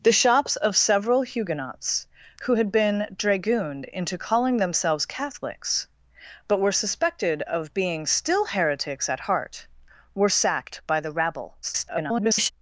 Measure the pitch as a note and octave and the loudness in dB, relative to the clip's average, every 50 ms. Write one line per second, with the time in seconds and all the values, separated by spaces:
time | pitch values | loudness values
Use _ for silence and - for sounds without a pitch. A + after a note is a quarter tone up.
0 | - A3+ A3 - - B3 A#3+ C4+ C#4 - - - - G#3+ G3 - - - G#3 G3+ | 6 6 4 6 6 6 6 4 4 0 -2 0 0 2 2 2 4 4 4 2
1 | G3+ A3+ B3 C4 C4 - - A#3+ G#3+ E3+ D#3 D3 C3+ B2+ - - - - - - | 4 2 2 2 2 0 -2 -4 -2 -2 -4 -4 -4 -8 -10 -8 -6 -4 -4 -4
2 | - _ - - - - - - - - B3 A3 A3+ G3+ F#3 A3 G#3+ G#3 G#3 G3+ | -6 _ -20 -20 -20 -20 -18 -8 0 2 2 2 2 2 2 2 2 4 2 0
3 | G#3 - F#3+ - - G#3 G3+ F#3+ E3+ G#3 A#3+ A3+ F3 D3+ C#3 C#3 C3+ - - F#3 | -2 -4 -6 -2 2 2 2 2 2 0 0 0 0 -4 -6 -8 -10 -8 -6 -6
4 | F3+ - F#3 E3+ - - A3 A#3 B3 B3+ B3 A#3 F#3+ F3+ E3+ - - E3+ D#3 D3+ | -4 -4 -4 -6 -2 0 2 2 2 2 2 2 2 0 0 0 0 0 0 0
5 | - - - - C#4 C#4+ C4+ - - A#2+ - - - - - - - _ _ _ | -2 -6 -4 -6 -6 -6 -6 -8 -10 -10 -10 -8 -6 -4 -4 -4 -6 _ _ _
6 | _ _ _ - - - - - _ - G#3 F#3+ G3 G3+ F#3+ - A3 G3+ - - | _ _ _ -20 -20 -20 -20 -20 _ 0 2 2 2 2 2 0 -2 -2 -2 -2
7 | E4 E4+ - - G3+ F3 D#3 D3+ - - - E3+ D#3 D3+ _ G3 F#3 F3+ E3 D#3 | -2 -2 -2 -2 -2 -2 -2 -2 -4 -4 -4 -4 -4 -4 _ -2 -2 -2 -2 -4
8 | D#3 - - - - D#4 F4 G4+ G#4 - - G3 E3+ D3+ C#3+ C#3+ - D3+ C#3 - | -2 0 -2 0 0 0 0 0 0 0 0 0 2 2 0 -2 -4 -8 -4 -4
9 | - - C3 - - - F#3+ D3+ - - - - - - - - - - - - | -4 -4 -4 -4 -2 -2 0 0 -2 -6 -12 -18 -18 -18 -20 -20 -20 -20 -20 -20
10 | - _ _ F#3+ G3+ G3+ - - - F#3+ E3 C3+ - - - - - - D#3 D#3 | -20 _ _ 2 2 2 4 2 2 2 0 -2 -4 -8 -16 -14 -4 -2 -2 0
11 | D3 D#3+ D3+ E3 D#3+ E3 - C#3+ F#2 - - - - - - - - - - E3 | -2 -2 -2 0 -2 -2 -2 -6 -12 -12 -14 -12 -10 -6 -6 -6 -6 -4 -4 -4
12 | D#3 D3+ A3+ A#3 G3 A3+ G#3+ - - - _ _ | -2 0 0 2 2 2 2 2 0 -2 _ _